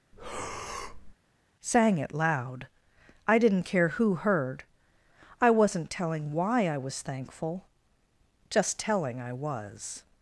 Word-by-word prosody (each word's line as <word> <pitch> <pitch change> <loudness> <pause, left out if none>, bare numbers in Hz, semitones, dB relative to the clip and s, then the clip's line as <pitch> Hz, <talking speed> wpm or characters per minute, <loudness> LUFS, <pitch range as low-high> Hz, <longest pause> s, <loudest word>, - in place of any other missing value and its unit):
Sang 225 -7 +4
it - - -6
loud. 140 -4 -2 0.6
I 215 +2 +7
didn't 205 -7 +4
care 175 -4 +3
who 215 +2 +2
heard. 155 -10 0 0.8
I 240 -1 +8
wasn't 205 -7 +3
telling 160 -5 -4
why 195 +6 +2
I 150 -3 -2
was 135 0 -6
thankful. 160 +7 -8 0.8
Just - - +1
telling 170 - -2
I 125 0 -8
was. 125 -6 -8
165 Hz, 110 wpm, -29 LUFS, 135-205 Hz, 0.8 s, I